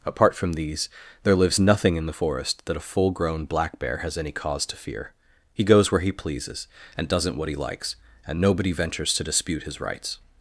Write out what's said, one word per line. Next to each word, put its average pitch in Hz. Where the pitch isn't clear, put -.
Apart -
from 87
these, 78
there 101
lives 92
nothing 98
in 80
the 78
forest -
that 87
a 90
full 95
grown 80
black 80
bear 64
has 80
any 78
cause 71
to -
fear. -
He 110
goes 104
where 92
he 95
pleases -
and 82
doesn't 87
what 78
he 71
likes, -
and 87
nobody 92
ventures 82
to -
dispute 76
his 73
rights. -